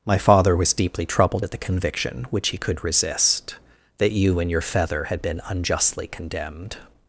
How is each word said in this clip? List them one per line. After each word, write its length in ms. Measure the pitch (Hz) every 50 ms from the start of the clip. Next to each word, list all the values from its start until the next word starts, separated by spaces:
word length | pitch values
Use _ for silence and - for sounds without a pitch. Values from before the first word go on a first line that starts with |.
| _
"My 120 | 107 101
father 380 | 95 - - 104 95 92 98 87
was 180 | 90 90 - -
deeply 320 | - 95 90 - - 85
troubled 400 | - - - 98 90 - 98 -
at 80 | -
the 60 | -
conviction, 680 | - - - 92 90 - 82 - - - - - 62 64 -
which 180 | - 101 - -
he 80 | -
could 300 | - - - 90 - -
resist, 680 | 85 78 - - 80 - - - - - - - - - - _ _ _ _ _ _ _
that 140 | - 104 107
you 280 | 107 101 95 95 90 87
and 120 | 85 87
your 100 | 85 80
feather 440 | - - - 98 82 - - 76
had 200 | 76 - 90 85
been 180 | - 87 80 82 -
unjustly 600 | - 98 90 85 - 87 80 - - - - -
condemned. 720 | - - - 85 80 - 82 78 76 76 82 90 110 - - - - _ _ _